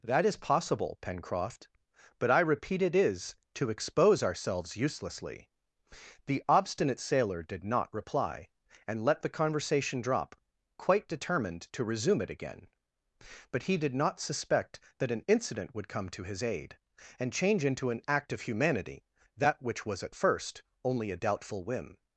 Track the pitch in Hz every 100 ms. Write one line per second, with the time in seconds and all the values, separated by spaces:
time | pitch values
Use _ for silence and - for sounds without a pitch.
0 | 107 135 202 180 - 143 - 117 90 -
1 | - 90 - 90 95 - - _ _ _
2 | - _ 120 143 165 147 - 185 185 180
3 | 160 90 - - _ - 120 107 - -
4 | 196 175 104 - - 92 85 101 147 -
5 | 92 - 78 58 - _ _ _ _ -
6 | - - - 135 - 170 196 - 151 117
7 | - 135 110 87 85 98 95 120 - 107
8 | - 143 98 60 - _ _ - - 110
9 | 117 156 156 - 156 151 - 147 - 131
10 | 117 123 71 - _ _ _ - - 202
11 | - 156 - 175 98 85 - - 110 113
12 | 131 185 87 76 71 - - _ _ _
13 | _ _ - - - 131 - 185 147 127
14 | 165 - - 151 - 143 - - - _
15 | 123 113 - 226 - 110 82 107 92 110
16 | 95 - 92 95 117 90 69 - _ -
17 | - - 127 - 185 214 139 131 127 117
18 | - 143 - 120 - 107 156 120 78 69
19 | _ _ _ - 143 - 123 107 110 95
20 | - - 190 87 - - _ _ 127 127
21 | 107 87 107 101 - 104 90 123 76 -
22 | _